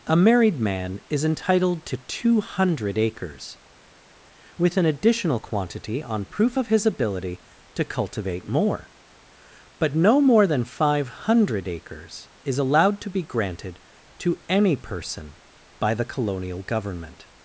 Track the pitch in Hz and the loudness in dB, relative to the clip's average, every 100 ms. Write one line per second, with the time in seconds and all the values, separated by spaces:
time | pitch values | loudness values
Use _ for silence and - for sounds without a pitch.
0 | - 165 202 240 226 151 107 95 92 95 | 2 4 6 6 4 2 -2 0 -4 -8
1 | - 147 156 160 - 185 180 170 - 127 | -6 -2 0 -2 0 2 2 -2 -6 -8
2 | - - 233 233 - - 185 151 104 98 | -8 -2 2 2 0 -2 0 0 -2 0
3 | 110 - 85 73 - - - - - - | 0 -2 -12 -10 -18 -18 -20 -20 -20 -20
4 | - - - - - - 175 190 165 143 | -20 -20 -20 -20 -20 0 0 2 0 2
5 | 220 226 170 120 - 107 90 101 - 120 | 2 2 0 -2 -2 -4 -4 -8 -6 -6
6 | 127 107 98 - 240 262 240 214 214 175 | -4 -6 -4 0 0 0 0 2 0 0
7 | 113 95 90 87 - - - - 160 - | -2 -2 -4 -8 -12 -20 -12 -6 -4 -2
8 | 101 - 95 90 - 127 208 123 - - | -4 -4 -4 -6 -2 0 0 -2 -8 -20
9 | - - - - - - - _ 151 151 | -20 -20 -20 -20 -20 -20 -20 _ -2 4
10 | 180 277 277 226 196 139 117 - 147 147 | 4 6 6 6 4 2 -2 0 0 2
11 | 127 - - 233 190 107 90 82 - 87 | -2 -6 2 2 4 0 -4 -8 -10 -16
12 | 92 - - - - 127 135 147 190 202 | -16 -18 -20 -10 -4 -2 2 4 4 0
13 | 202 185 156 117 98 90 95 87 - - | -6 -6 -2 -2 -2 -4 -12 -14 -20 -20
14 | - - 175 175 - 190 208 135 - 92 | -20 -6 -4 -4 -2 2 2 0 -4 -8
15 | - - 78 - _ - - - 110 113 | -8 -12 -12 -18 _ -20 -20 -4 -2 0
16 | 135 - 107 95 92 90 95 110 101 87 | -2 -2 -2 -2 -4 -8 -4 -4 -4 -8
17 | 80 71 - - | -10 -16 -20 -20